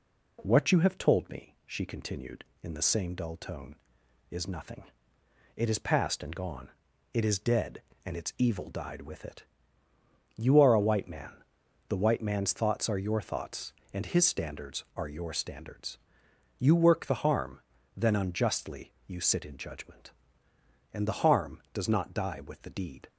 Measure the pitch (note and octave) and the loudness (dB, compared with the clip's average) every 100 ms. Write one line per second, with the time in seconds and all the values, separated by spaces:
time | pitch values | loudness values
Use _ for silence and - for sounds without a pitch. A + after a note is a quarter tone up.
0 | _ _ _ - F#2+ A#2+ - F3+ F3+ - | _ _ _ -12 4 4 6 4 4 2
1 | - G2+ - - - _ _ - F#2 C#2+ | 4 4 2 -14 -14 _ _ -6 -6 -6
2 | - D#2 C2 B1 - _ E2+ D2 - G#2+ | -8 -8 -8 -12 -18 _ -8 -2 0 0
3 | F2+ F2+ E2 E2 - D#2 C2+ C#2 _ _ | -2 -4 -6 -6 -8 -10 -10 -16 _ _
4 | _ _ _ F2 F#2 F2 - - - _ | _ _ _ -8 -6 -8 -10 -14 -16 _
5 | _ _ _ _ _ - A2+ G#2+ - D3 | _ _ _ _ _ -2 0 0 2 2
6 | D#2+ - C#2 - F#2 C#2 C2 _ _ _ | 2 -2 -6 -4 -6 -6 -12 _ _ _
7 | _ A#2 G#2+ G2 - A#2+ D#2 - _ _ | _ 0 2 0 2 2 0 -10 _ _
8 | F#2+ E2+ - - B2 F#2 D2 D2+ C#2+ D2 | -8 -6 -8 0 0 2 -6 -8 -8 -10
9 | D2 D#2+ - - _ _ _ _ _ _ | -12 -10 -12 -14 _ _ _ _ _ _
10 | _ _ _ - A#2+ D3 C#3 A2 G#2 G#2+ | _ _ _ -2 6 8 8 6 4 0
11 | - E2 - - _ _ _ _ _ F#2+ | -2 -12 -12 -16 _ _ _ _ _ 0
12 | G#2+ A#2 G#2+ G#2 G2 - G#2+ - - G2 | 2 2 0 -2 -2 0 -2 0 -2 -2
13 | G2 A2 - - - - - _ _ G2+ | -2 -2 -2 -6 -6 -12 -14 _ _ -6
14 | - F3 F3 - D#2+ D2 C#2 - - - | 0 2 2 0 -4 -6 -10 -12 -10 -8
15 | D#2 D2+ E2+ D#2 - C#2 D2+ - - - | -6 -6 -6 -6 -8 -10 -14 -12 -14 -14
16 | _ _ _ _ _ _ C3 E3+ E3+ E3 | _ _ _ _ _ _ 4 8 6 6
17 | - - D#3 G#2 C2 B1+ _ _ _ - | 2 0 2 0 -2 -10 _ _ _ 0
18 | A2 G#2+ F#2+ F2+ A#2 - - C#2+ - _ | 2 2 0 0 0 0 -6 -10 -12 _
19 | - F2 - F2+ D2+ C#2 - - - - | -10 -4 0 -2 -4 -12 -12 -12 -16 -18
20 | - _ _ _ _ _ _ _ _ G#2 | -20 _ _ _ _ _ _ _ _ -2
21 | G#2 - D#3+ A#2+ D#2 D2 _ - F#2 G#2+ | -2 4 4 4 2 -12 _ -4 2 2
22 | F2 - F#2+ D2 - D#2 - - F2 C2 | 2 -2 -2 -4 -12 -14 -10 -6 -6 -8
23 | - | -20